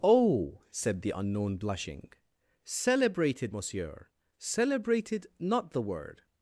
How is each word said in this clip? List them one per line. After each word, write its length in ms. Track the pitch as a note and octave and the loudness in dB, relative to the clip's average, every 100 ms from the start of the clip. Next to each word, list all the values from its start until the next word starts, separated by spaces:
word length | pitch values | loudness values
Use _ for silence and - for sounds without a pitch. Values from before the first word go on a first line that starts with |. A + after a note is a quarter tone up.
"Oh!" 580 | F#3 B3 A#3 B2 C#2+ - _ | 8 8 6 4 0 -6 _
said 300 | - A2+ F#2 | -4 -2 0
the 100 | G2 | -2
unknown, 460 | F#2 G2+ G2+ G2+ F#2+ | -2 -2 -2 -2 -2
blushing, 540 | G#2 F#2+ - D2 - - _ _ _ _ | -4 -4 -6 -10 -16 -20 _ _ _ _
"celebrated, 880 | - - B3 C4 B3 F3 D#3 B2+ A#2 | -8 -2 2 4 2 2 0 0 -4
monsieur, 580 | G#2 - G2 D#2+ - - _ _ _ | -6 -6 -6 -6 -10 -20 _ _ _
celebrated 880 | - - B3 C4+ G#3+ A#3 A3 A3 - _ | -6 0 0 0 0 -2 0 -6 -6 _
not 340 | F3 A#3+ F3 | -2 -2 0
the 100 | C3 | -4
word." 400 | G#2 E2+ D2 D#2+ _ _ | -2 -6 -8 -16 _ _